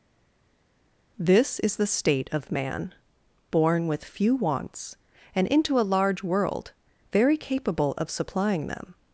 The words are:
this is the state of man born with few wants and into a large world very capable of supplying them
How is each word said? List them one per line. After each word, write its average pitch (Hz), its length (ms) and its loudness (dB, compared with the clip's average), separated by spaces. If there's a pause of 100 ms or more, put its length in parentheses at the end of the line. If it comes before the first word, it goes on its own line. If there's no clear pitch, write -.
(1160)
this 190 440 4
is - 160 -2
the 208 100 0
state 139 460 0
of 151 180 -4
man 139 420 -4 (560)
born 165 380 2
with 151 160 -4
few 226 320 0
wants - 640 -4 (360)
and 190 140 0
into 294 320 2
a - 20 4
large 190 420 0
world 185 500 -2 (400)
very 269 240 4
capable 175 600 -2
of 156 120 -4
supplying 185 580 -2
them - 280 -10 (180)